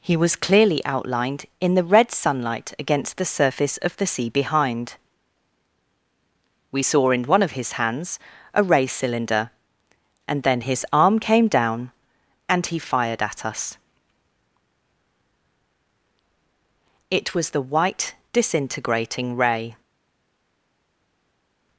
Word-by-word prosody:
He 175 -4 +1
was 170 +2 +3
clearly 195 -4 +4
outlined 130 0 -3 0.2
in 180 0 +2
the 185 - +4
red 215 +7 +6
sunlight 120 -5 -3
against 145 -1 -2
the 185 - -2
surface 140 -3 0
of 175 - -4
the 200 - -1
sea 125 -9 -2
behind. 130 -2 -1 1.8
We 135 - -1
saw 135 -1 +3
in 125 -1 +1
one 195 +8 +5
of 180 - 0
his 125 -3 -6
hands 120 +9 -3 0.4
a 205 - +5
ray 155 -9 +4
cylinder 115 -3 -2 0.8
and 145 -2 -2
then 130 -2 +2
his 130 +1 -2
arm 185 +9 +6
came 225 +1 +4
down 120 - 0 0.6
and 180 -1 +2
he 165 -1 -4
fired 120 -6 -2
at 105 -1 -4
us. - - -5 3.3
It - - 0
was 165 -2 -2
the 145 - -1
white, 155 +8 -1 0.2
disintegrating 125 - -1
ray. 115 -2 0
135 Hz, 115 wpm, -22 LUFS, 120-175 Hz, 3.3 s, red